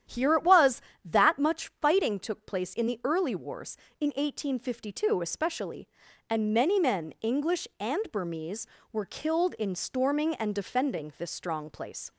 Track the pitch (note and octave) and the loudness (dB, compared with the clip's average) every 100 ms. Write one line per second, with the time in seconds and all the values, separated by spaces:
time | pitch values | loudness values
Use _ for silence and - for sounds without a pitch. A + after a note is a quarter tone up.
0 | _ - C4 D#4+ E4 F#4 C#4 - - _ | _ 0 2 4 8 8 6 2 -14 _
1 | E3+ G3+ A3+ D4+ D4 D#4+ - _ D4 F#4 | 0 4 4 4 0 0 -8 _ 2 4
2 | D4+ G3+ - G3+ - F#3+ F3+ - A3+ A#3+ | 2 -2 -4 -8 -4 -4 -4 -2 -2 -2
3 | C4+ F4 D#4+ F#3 C3+ F#2+ - - - _ | 0 0 0 -2 -6 -10 -10 -16 -20 _
4 | D4 C#4 D4 - C#4+ B3+ - A#3 G#3 - | -2 0 -4 -2 -4 -2 -4 -6 -8 -2
5 | G#4 F#3+ E3+ - E4 - F#3 C3 - _ | 0 2 -2 -2 -4 -2 -8 -8 -14 _
6 | - - _ A3+ G#3+ G#3+ D4+ G4+ D4+ F#3+ | -20 -20 _ 0 2 4 4 4 2 2
7 | D#3 - A3+ C4+ D4 F4+ - _ G#3+ E4 | -4 -6 -2 0 0 -2 -4 _ -4 -4
8 | A4 G#3 F3 E3 D#3 A3 - - _ A3 | -2 -4 -4 -4 -6 -8 -10 -18 _ -6
9 | G3 - D#4 D#4+ F4 A#3 G3+ F3+ - B3+ | -6 -4 0 2 0 0 -4 -2 -4 0
10 | C4 D4 D#4 D#4+ G#3+ G3+ - B3 C#4 F3+ | 0 2 0 -2 -2 -2 -2 -2 0 -2
11 | D3+ - E3+ - F3+ D#3 D3+ - G#2+ - | -8 -8 -10 -6 -4 -4 -6 -10 -10 -10
12 | - | -14